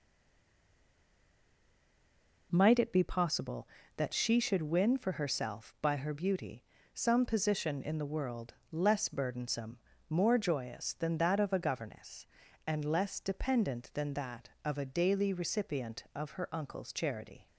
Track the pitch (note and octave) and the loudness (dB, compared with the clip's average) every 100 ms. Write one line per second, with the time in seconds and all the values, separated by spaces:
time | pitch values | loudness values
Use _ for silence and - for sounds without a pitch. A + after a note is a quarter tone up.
0 | _ _ _ _ _ _ _ _ _ _ | _ _ _ _ _ _ _ _ _ _
1 | _ _ _ _ _ _ _ _ _ _ | _ _ _ _ _ _ _ _ _ _
2 | _ _ _ _ _ E3+ G3+ A#3+ - F#3 | _ _ _ _ _ 6 8 8 4 2
3 | F3 - E3+ - C3 B2 - - - - | 2 0 0 -2 -4 -8 -10 -20 -20 -4
4 | D3+ - - A#3 - F#3 D3+ E3+ G#3+ C4 | -4 0 2 2 2 0 2 4 4 2
5 | - D#3 C#3+ - A2+ G#2+ - _ D3+ D3 | -2 -2 -4 -2 -4 -4 -12 _ 0 0
6 | D3 D3 F#3 G3 G2+ B2 _ _ _ - | -4 -2 -2 -2 -4 -14 _ _ _ -2
7 | - A#3+ B3 A3 G#3 G3+ D#3+ C#3+ - D#3 | 2 4 4 2 2 0 -2 -2 -4 -4
8 | D3 D#3 C3 A#2 A#2 - _ D#3+ G3 G#3+ | -2 -2 -4 -6 -10 -16 _ 0 2 2
9 | - D#3 C3 B2 B2 - A2 B2 _ - | 0 -2 -4 -4 -6 -6 -6 -12 _ -20
10 | _ D#3+ G#3+ A#3+ F#3 D3 B2+ B2 - - | _ 2 4 2 2 -2 -2 -8 -10 -4
11 | E3 D#3+ E3 G3 G3+ F#3 D#3+ C3 A2 - | -2 2 2 2 2 2 0 -2 -6 -12
12 | - - - - - - - D#3 D3 D#3+ | -18 -18 -20 -20 -20 -10 -4 -2 2 2
13 | G3 - - F#3 - B3+ E3+ A#2+ - D3 | 0 -2 -4 -2 2 2 2 -2 -4 -4
14 | D3 C#3+ B2+ A#2+ - _ D3+ C#3+ C3+ E3 | -2 -2 -6 -10 -16 _ -4 -2 -2 2
15 | F3+ G3 G3 F3+ F3 - F#3+ C#3 A#2 A2+ | 2 2 0 0 -2 -2 -2 -4 -4 -8
16 | - - D3+ - F3+ E3 D3 - - - | -10 -8 -6 -6 -6 -4 -6 -8 -8 -4
17 | D#3 A2 A2 G2+ - | -2 -2 -8 -16 -20